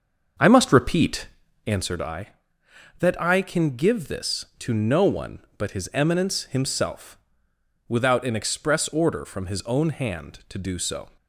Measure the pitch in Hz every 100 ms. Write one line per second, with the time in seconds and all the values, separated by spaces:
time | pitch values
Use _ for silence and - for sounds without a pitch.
0 | _ _ _ _ 147 254 - 127 - 170
1 | - - - _ _ _ - 101 - 87
2 | 73 80 101 _ _ _ _ - - -
3 | 175 180 165 190 190 175 160 120 175 240
4 | 139 - - - - _ - 110 107 147
5 | 196 87 60 53 _ _ 104 101 90 127
6 | 151 175 190 - - 131 131 - 90 -
7 | - - _ _ _ _ _ _ _ 117
8 | 127 123 131 113 - - 156 156 - 151
9 | 165 82 - 101 92 98 - 127 160 135
10 | 123 82 71 - _ 101 92 90 - 73
11 | - _